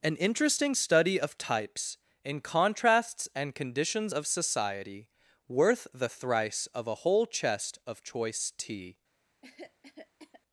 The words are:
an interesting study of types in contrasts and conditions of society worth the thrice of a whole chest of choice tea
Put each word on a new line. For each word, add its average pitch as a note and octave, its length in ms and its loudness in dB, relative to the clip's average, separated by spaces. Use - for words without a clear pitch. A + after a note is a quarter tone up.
an D#3 120 0
interesting C#4 580 2
study E3+ 460 4
of C#3+ 180 -4
types - 600 -4
in C#3 160 -6
contrasts A3 920 2
and C#3 180 -4
conditions D3+ 640 -2
of D3+ 160 -2
society G2+ 800 -4
worth E3+ 440 4
the B2+ 160 -2
thrice A2+ 580 -2
of A#2 200 -6
a A2 80 -2
whole G3 340 2
chest - 600 -2
of A#2 160 -10
choice - 560 -6
tea F#2+ 400 -10